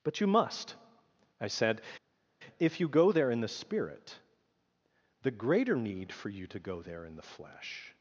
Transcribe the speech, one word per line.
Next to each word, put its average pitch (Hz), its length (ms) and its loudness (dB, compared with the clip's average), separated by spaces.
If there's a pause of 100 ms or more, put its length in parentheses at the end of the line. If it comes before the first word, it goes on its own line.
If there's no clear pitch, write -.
"But - 160 -2
you 208 80 4
must," - 480 2 (640)
I 110 80 -2
said. 110 340 2 (760)
"If 160 220 2
you 170 80 2
go 165 240 6
there 151 180 4
in 117 100 2
the 110 80 -2
spirit - 720 -6 (1000)
the 135 80 0
greater 156 460 2
need 98 360 -4
for - 180 -8
you 98 180 -10
to 104 120 -10
go 87 220 -8
there 85 240 -12
in 80 100 -14
the 78 60 -14
flesh. - 680 -16 (100)